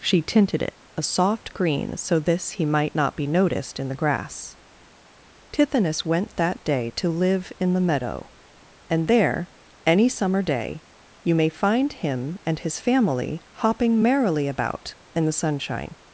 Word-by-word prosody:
She 180 -4 +3
tinted 200 +5 +3
it - - -4 0.2
a 160 - -3
soft 195 +7 +1
green 160 -6 -1
so 170 -3 +1
this 170 +3 0
he 165 - -2
might 150 0 +1
not 150 -3 +1
be 145 - -3
noticed 170 -2 0
in 135 - -4
the 135 - -5
grass. 150 0 -3 1.0
Tithonus 260 - +2
went 170 +6 -1
that 170 +1 -1
day 125 -6 -1
to 175 - 0
live 185 +3 0
in 180 -1 +2
the 185 - +2
meadow 145 -9 -2 0.6
and 165 -1 +1
there, 195 -6 +3 0.4
any 190 +10 +6
summer 195 -6 0
day, 150 - -3 0.4
you 170 - +2
may 160 -1 +4
find 215 - +1
him 145 +3 -4
and 160 -1 -1
his 165 -3 -4
family 195 - +1
hopping 225 -1 +2
merrily 220 - +3
about 140 - -4 0.2
in 165 -1 +1
the 155 - +1
sunshine. 155 -3 -3
170 Hz, 160 wpm, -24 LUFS, 155-195 Hz, 1.0 s, any